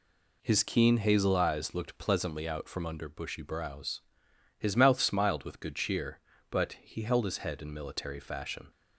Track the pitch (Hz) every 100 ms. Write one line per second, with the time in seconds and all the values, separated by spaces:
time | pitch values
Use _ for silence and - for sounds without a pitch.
0 | _ _ _ _ - 104 - 120 117 120
1 | 107 104 98 95 85 76 73 90 82 -
2 | - 95 87 78 80 78 - 95 82 80
3 | 78 - 80 - 73 80 78 73 - -
4 | _ _ _ _ _ _ 107 98 135 131
5 | - 98 101 78 87 - 85 73 - 92
6 | 78 - _ _ _ 101 90 - - -
7 | 110 123 101 - 87 73 76 73 71 -
8 | 71 71 - 73 67 - - _ _